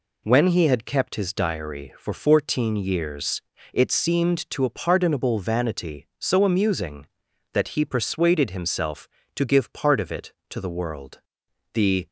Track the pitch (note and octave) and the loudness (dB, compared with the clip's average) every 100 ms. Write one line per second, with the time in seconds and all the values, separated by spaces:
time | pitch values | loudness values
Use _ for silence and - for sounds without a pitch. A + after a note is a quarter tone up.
0 | _ _ - B2+ F3+ F3 D#3+ A#2+ - C#3+ | _ _ 2 4 6 4 4 2 0 -2
1 | - - F#2 - E2+ D#2+ D#2 C#2+ C#2 - | -2 -4 -6 -2 -2 -2 -6 -8 -10 -10
2 | - - D3 D#3 - - A2+ G#2+ F#2+ F2+ | -8 -2 4 4 4 -2 0 0 0 -2
3 | D#2 D2 - - _ _ - - - - | -2 -6 -8 -8 _ _ -4 0 0 0
4 | - E3+ E3+ E3+ - - B2+ - - F#3 | 0 2 2 0 -4 -2 -2 -2 0 2
5 | E3+ C#3 B2+ A2 F#2+ A#2 A#2+ - E2 D2 | 2 0 0 0 0 -2 -2 -4 -8 -10
6 | _ _ - F#3+ G3 F3+ G#3+ C#3+ E2 D2 | _ _ 0 2 4 2 0 0 -4 -8
7 | C#2+ _ _ _ _ G#2 - - D3+ B2 | -18 _ _ _ _ -2 -2 -2 -2 -2
8 | - - E3+ E3 A#2 F#2 E2+ - D#2 D2+ | -4 0 2 2 0 -2 -6 -4 -4 -6
9 | - _ _ - C3 C#3 - - D3+ B2+ | -16 _ _ -6 2 2 2 -4 0 0
10 | F2 D#2+ - _ _ A#2 F#2 E2+ E2+ D2+ | -2 -8 -10 _ _ -8 -6 -4 -4 -6
11 | C2+ - _ _ _ _ _ A2+ G2+ F#2+ | -12 -20 _ _ _ _ _ 0 2 2
12 | F2 | 0